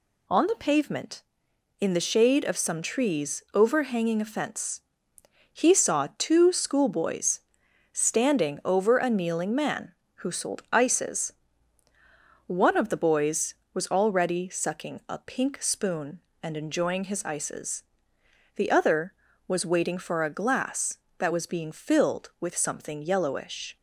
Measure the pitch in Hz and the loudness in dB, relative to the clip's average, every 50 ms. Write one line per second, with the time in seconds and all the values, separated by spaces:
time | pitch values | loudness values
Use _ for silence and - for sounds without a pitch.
0 | _ _ _ _ _ _ - 196 294 392 453 - - 302 285 302 294 - 165 131 | _ _ _ _ _ _ 2 2 2 2 -2 -2 0 2 2 2 2 0 -6 -8
1 | - - - - _ _ _ _ _ _ _ _ _ _ _ _ 202 196 180 175 | -8 -12 -16 -20 _ _ _ _ _ _ _ _ _ _ _ _ -2 0 0 0
2 | 165 - - 220 226 247 269 294 - - 185 - - - 170 160 170 - - 277 | -2 0 4 6 6 6 6 2 0 -2 -4 -4 -4 -4 -4 -4 -6 -6 -2 -2
3 | 254 208 165 147 147 139 - - _ _ - 196 214 226 294 311 285 262 240 233 | 0 0 0 -2 -4 -4 -8 -10 _ _ 4 4 6 6 6 0 0 0 -2 -2
4 | 226 226 226 214 214 220 - 185 156 - - - - - - - _ _ _ _ | 0 0 0 -2 -4 -4 -6 -6 -6 -6 -6 -8 -8 -8 -8 -10 _ _ _ _
5 | _ _ _ - _ _ _ _ _ _ _ - - 320 381 - - - 165 147 | _ _ _ -20 _ _ _ _ _ _ _ 2 4 6 6 6 4 2 0 0
6 | 139 147 _ _ - - 311 339 349 359 349 - - - - 277 285 240 165 165 | -2 -4 _ _ -2 2 4 6 6 6 4 2 -4 0 2 2 2 2 0 -2
7 | 160 - - - - - - - _ _ _ _ _ _ _ _ _ _ _ - | -2 -2 -4 -2 -2 -2 -2 -2 _ _ _ _ _ _ _ _ _ _ _ -2
8 | - - - 220 247 277 277 226 160 147 143 - _ - 185 190 185 220 247 - | -2 2 2 4 4 4 4 4 2 0 -2 -4 _ 2 2 4 4 4 4 4
9 | - 254 226 196 175 170 165 165 175 202 233 277 302 254 - - - - _ _ | 4 2 2 2 0 0 -2 -2 -2 -2 -2 0 0 0 -2 -4 -8 -12 _ _
10 | _ _ _ - - 180 170 - - 104 98 - _ _ - 220 247 202 - - | _ _ _ -8 -8 -6 -6 -6 -8 -8 -8 -10 _ _ 4 4 4 4 2 0
11 | - - - - - - _ _ _ _ _ _ _ _ _ _ _ _ _ _ | -2 -4 -6 -6 -6 -8 _ _ _ _ _ _ _ _ _ _ _ _ _ _
12 | _ _ _ _ _ _ _ _ _ - 185 180 214 349 392 381 233 214 185 156 | _ _ _ _ _ _ _ _ _ -6 0 4 4 4 4 2 0 0 -2 0
13 | - 165 156 147 147 151 160 - - - - _ _ _ _ 185 180 - 175 190 | 2 2 2 2 2 0 -2 -4 -6 -6 -8 _ _ _ _ -6 -4 0 0 2
14 | 208 220 185 185 175 170 175 175 180 185 - - - 156 156 - - 151 135 - | 2 2 2 2 0 0 -2 -4 -4 -6 -6 -6 -4 -4 -6 -8 -12 -12 -14 -14
15 | _ - 85 - _ - - - 254 277 269 - - - - - - 190 170 156 | _ -12 -12 -12 _ -10 -4 -2 -2 -2 -2 -4 -4 -4 -4 -2 -2 -4 -4 -4
16 | 147 139 180 175 _ _ _ _ - 165 156 151 151 156 147 175 170 175 185 190 | -6 -10 -12 -16 _ _ _ _ -10 -8 -6 -6 -8 -6 -4 -2 -2 -2 -2 -4
17 | 190 180 208 196 - - 156 143 - - - - - - - - _ _ _ _ | -4 -6 -6 -6 -6 -6 -6 -6 -8 -10 -10 -10 -8 -8 -10 -10 _ _ _ _
18 | _ _ _ _ _ _ _ _ _ _ _ - 202 - 262 349 349 220 165 151 | _ _ _ _ _ _ _ _ _ _ _ -4 0 4 4 4 4 4 2 2
19 | 165 190 _ _ _ _ _ _ _ - 185 170 - 165 175 170 165 175 175 185 | -2 -6 _ _ _ _ _ _ _ -4 -4 -4 0 0 0 2 2 0 -4 -6
20 | - - 175 165 160 151 139 - 190 247 269 202 - - - - - - - _ | -6 -4 -2 -2 -2 -2 -4 -4 -2 -2 -2 -2 -4 -6 -6 -6 -6 -6 -8 _
21 | _ _ _ _ 190 170 170 170 165 - 185 170 160 156 - - - - 302 311 | _ _ _ _ -2 -2 0 -2 -4 -4 -8 -8 -8 -10 -12 -16 -2 2 4 4
22 | 208 143 110 - - - _ _ 170 175 - - - - - - - - 151 151 | 4 2 0 -4 -10 -16 _ _ -8 -6 -2 -2 -2 -2 -4 -6 -10 -10 -10 -8
23 | 147 160 190 190 170 143 127 - - - - - - - - _ | -2 -2 0 0 0 -2 -4 -6 -8 -10 -12 -12 -12 -14 -14 _